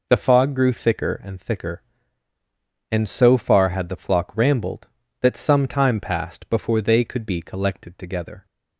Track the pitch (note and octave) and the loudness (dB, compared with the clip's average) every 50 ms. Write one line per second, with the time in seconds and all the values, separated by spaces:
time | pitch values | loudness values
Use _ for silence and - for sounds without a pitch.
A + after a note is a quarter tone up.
0 | _ _ B2+ - - - B2+ B2 C3 D3 C#3 C3 B2+ B2+ A#2+ - - A2+ G#2+ - | _ _ -2 0 4 4 4 4 4 2 0 0 2 0 0 0 -2 -2 -2 0
1 | - E2+ F2+ - - G2 F#2+ F2+ _ - A2 - - E2+ E2+ - _ _ _ _ | -2 -4 -4 -4 -8 -12 -12 -12 _ -6 -6 -4 -4 -10 -10 -10 _ _ _ _
2 | _ _ _ _ _ _ _ _ _ _ _ _ _ _ _ _ _ _ A2+ A2 | _ _ _ _ _ _ _ _ _ _ _ _ _ _ _ _ _ _ -2 -2
3 | A2 - - - C3 A#2+ C3 A#2+ - - A2 G2 F#2+ F#2 F2+ F#2+ F2+ F2 F#2 - | -2 -2 0 4 6 6 6 4 4 4 4 4 4 2 0 -4 -4 -6 -8 -10
4 | - - F#2+ F2 E2+ - - G#2+ A#2+ C#3 C#3+ B2 G2 F#2 F#2+ - - _ _ _ | -2 0 0 0 0 -4 -4 -2 0 0 0 -2 -4 -6 -8 -10 -14 _ _ _
5 | _ _ _ _ - B2+ - - - - C#3+ C#3+ C#3 B2+ - C#3 C#3 C3 A#2 G#2 | _ _ _ _ -2 -2 -2 0 0 0 2 2 0 -2 -2 0 0 0 0 -2
6 | - - F2+ E2+ E2 E2 - - - _ A#2 A2 - - A#2 A2 G2+ A#2 A2+ A#2 | -4 -4 -6 -6 -6 -8 -14 -20 -6 _ -4 -4 -2 -2 -2 -2 2 2 2 2
7 | A#2+ - - B2 A2 - F#2 E2+ D#2+ - - F#2+ G2 G2 F#2+ _ - F#2+ F2 - | 0 -2 -6 -8 -4 -4 -4 -4 -4 -8 -6 -2 -2 -2 -4 _ -16 -20 -16 -16
8 | G2+ F2+ F#2 F2 E2+ E2 E2+ - _ _ _ _ _ _ _ | -12 -8 -8 -8 -8 -8 -14 -18 _ _ _ _ _ _ _